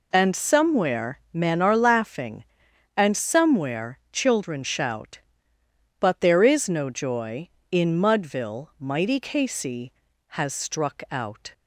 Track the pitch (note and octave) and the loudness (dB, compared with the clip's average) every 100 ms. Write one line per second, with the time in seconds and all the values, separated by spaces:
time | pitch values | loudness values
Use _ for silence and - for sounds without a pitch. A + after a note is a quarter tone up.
0 | _ F#3 F#3+ F3+ - D4 E4 D4 D#3 A#2 | _ 2 2 0 2 4 4 2 0 -2
1 | A2+ - _ E3 E3+ E3 F#3+ A3 A#3+ A#3 | -4 -8 _ -4 0 2 2 4 4 2
2 | A3 - A#2+ G#2 - _ _ _ _ - | 0 -8 -10 -12 -20 _ _ _ _ 0
3 | G3+ G#3 - E4 E4 A#3+ C#3 A2+ A#2 B2 | 2 2 0 2 4 4 0 -4 -8 -12
4 | _ - C4+ A3+ F#3 D3 B2+ - C3+ A2 | _ -2 0 0 -2 -8 -6 -4 -4 -4
5 | - - _ _ _ _ _ _ _ _ | -12 -20 _ _ _ _ _ _ _ _
6 | F#3 F3+ F3+ E3+ A3+ D4 - E3 C3+ A#2+ | 0 4 4 6 6 4 0 -4 -4 -6
7 | C#3 A#2+ A2+ A#2+ F3 _ _ F3+ E3+ E3 | -4 -4 -6 -10 -12 _ _ 0 2 2
8 | G#3 A3 D#3 C3+ A2 A2 D#3 _ C3+ C#3+ | 2 2 -2 -8 -6 -10 -14 _ -6 -2
9 | G3+ C4+ - D4 C4+ - C#3 A#2+ B2 _ | -2 -2 -2 -4 -4 -4 -8 -8 -12 _
10 | _ _ _ - C#3+ - - D#3 C#3+ - | _ _ _ -6 -6 -6 -8 -4 -4 -6
11 | - C3+ A2 G#2 - _ | -10 -8 -8 -10 -20 _